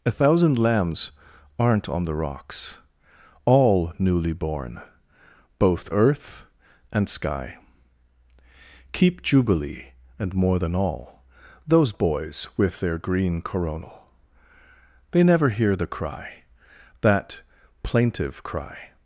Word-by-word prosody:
A - - +1
thousand 150 +3 +4
lambs 105 -9 +1 0.5
aren't 115 -4 +2
on 85 +1 -3
the 80 -2 -4
rocks, 75 -3 -5 0.7
All 105 -10 +5
newly 90 -3 +1
born! 75 -7 -7 0.8
both 90 -4 +2
earth 135 +8 +1 0.5
and 105 -2 0
sky 70 -2 -2 1.3
Keep 180 -1 +2
jubilee, 80 - +1 0.2
and 90 - -5
more 95 -1 +2
than 85 -1 -3
all, 90 -8 -4 0.4
Those 160 -6 +5
boys - - -2
with - - 0
their 85 -3 -2
green 90 -1 -2
coronal; 80 -4 -7 1.0
They 175 - +5
never 170 -5 +6
hear 105 -3 +1
the - - -3
cry, - - -10 0.6
That - - +1 0.4
plaintive 115 - -1
cry! - - -10
95 Hz, 105 wpm, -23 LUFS, 85-120 Hz, 1.3 s, never